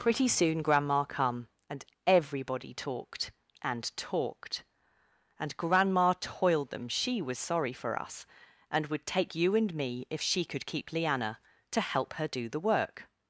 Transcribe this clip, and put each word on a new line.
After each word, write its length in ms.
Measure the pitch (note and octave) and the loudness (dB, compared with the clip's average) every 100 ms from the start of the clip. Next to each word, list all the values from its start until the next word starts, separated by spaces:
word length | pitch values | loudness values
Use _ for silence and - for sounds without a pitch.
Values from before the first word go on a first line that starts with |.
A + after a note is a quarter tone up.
Pretty 260 | A#3 A3+ B3+ | 2 4 2
soon 360 | - E3 D#3+ | 4 4 2
grandma 400 | D3+ D3 C#3+ C#3+ | 4 4 4 2
come, 440 | C#3+ - C3 B2 A#2+ _ _ | 0 0 0 0 -10 _ _
and 160 | C#3+ - _ - | -12 -12 _ 6
everybody 680 | F#3 C#3+ C#3 B2+ B2+ C3 | 6 6 -6 -2 -4 -6
talked, 600 | B2+ - B2 - - - _ _ _ | -8 -6 -6 -8 -10 -10 _ _ _
and 300 | C#3 A#2+ - - | -4 -4 -6 -10
talked. 640 | - F3+ B2+ - - - - _ _ _ _ _ _ _ | -4 0 0 -4 -10 -10 -10 _ _ _ _ _ _ _
And 180 | D#3 - | -8 -4
grandma 560 | E3 F#3 G3 F#3+ F3+ F3+ | 2 4 4 4 4 2
toiled 480 | - - F#3 D#3+ C#3 | -6 2 4 4 0
them 180 | - A#2 | -6 -6
she 320 | - - B3 | -4 -2 -2
was 200 | C3+ B2 | -2 -4
sorry 340 | - E3 C3 | -2 -2 -2
for 260 | B2+ A#2+ - | -4 -4 -4
us, 280 | - - - - - _ _ | -6 -12 -18 -20 -20 _ _
and 160 | D3+ D3+ | -2 0
would 160 | D3+ - | -4 -2
take 260 | F#3 F3+ | -2 0
you 220 | E3 F3 | 0 2
and 180 | G#3+ G#3+ | 4 2
me 320 | D#3+ C3 B2 - | 0 -2 -4 -6
if 100 | - | -6
she 240 | - F#3 | -2 -2
could 220 | E3+ C#3 - | -2 -4 -6
keep 260 | D3+ - | -8 -4
Leanna 460 | D#3+ D#3+ C3+ A2 A2+ _ _ _ | -2 0 0 -2 -6 _ _ _
to 80 | A#3 | -2
help 360 | - C3+ - - | 0 -2 -2 -4
her 120 | D#3+ | -4
do 220 | C3 A#2 | -4 -4
the 100 | D3+ | -2
work. 440 | G3 F3+ G#2 - - _ | 2 2 0 -6 -20 _